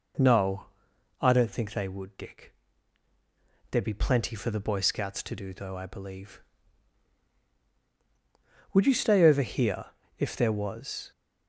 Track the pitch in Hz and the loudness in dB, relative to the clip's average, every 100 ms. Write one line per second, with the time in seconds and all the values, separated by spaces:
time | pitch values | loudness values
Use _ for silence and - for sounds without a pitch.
0 | _ - 131 117 98 98 - _ _ _ | _ 2 4 6 2 -2 -10 _ _ _
1 | _ _ 131 123 117 - 107 113 98 95 | _ _ 2 4 2 -2 -6 -6 -6 -8
2 | 95 - - - - _ _ _ _ _ | -12 -12 -16 -16 -20 _ _ _ _ _
3 | _ _ _ _ _ _ _ 123 110 104 | _ _ _ _ _ _ _ -2 -2 -2
4 | - 123 - 104 123 104 101 101 - - | 2 2 0 -6 -4 -2 -2 0 -2 -2
5 | 98 - - 110 98 92 98 95 92 104 | -6 -6 -10 -8 -8 -8 -8 -8 -8 -10
6 | 98 95 98 - _ _ _ _ _ _ | -10 -10 -14 -20 _ _ _ _ _ _
7 | _ _ _ _ _ _ _ _ _ _ | _ _ _ _ _ _ _ _ _ _
8 | _ _ _ _ _ _ _ 196 220 254 | _ _ _ _ _ _ _ 2 2 2
9 | - 202 170 139 131 - 117 - - _ | 2 6 6 6 0 -2 -2 -2 -10 _
10 | _ _ 143 - 117 104 104 113 139 - | _ _ -6 0 0 0 -4 -8 -12 -12
11 | - _ _ _ | -14 _ _ _